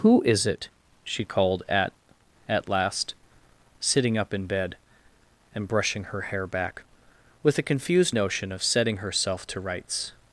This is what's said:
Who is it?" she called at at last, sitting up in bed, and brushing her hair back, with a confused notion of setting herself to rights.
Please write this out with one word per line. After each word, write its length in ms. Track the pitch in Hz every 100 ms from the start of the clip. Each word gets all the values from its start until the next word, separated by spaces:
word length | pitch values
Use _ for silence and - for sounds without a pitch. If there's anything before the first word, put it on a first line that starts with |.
Who 220 | 214 247
is 220 | 120 104 107
it?" 220 | - - _ _ _
she 200 | - -
called 360 | 107 - 95 92 -
at 240 | 98 92 _ _ _ _ _ -
at 180 | 107 -
last, 460 | 95 95 - - - _ _ _ _ _ _
sitting 380 | - 143 123 110
up 160 | 101
in 140 | 98 92
bed, 260 | 98 92 - _ _ _ _ _ _ _
and 140 | 107 98
brushing 380 | 110 - 107
her 160 | 95 101
hair 260 | - 98 95
back, 340 | 92 90 - - _ _ _ _ _
with 160 | 151 143
a 80 | -
confused 480 | 143 - 175 151
notion 400 | 117 98 - 98
of 100 | 95
setting 360 | - 120 117 98
herself 460 | 98 - - 92 -
to 120 | 98
rights. 520 | 95 90 - - - - _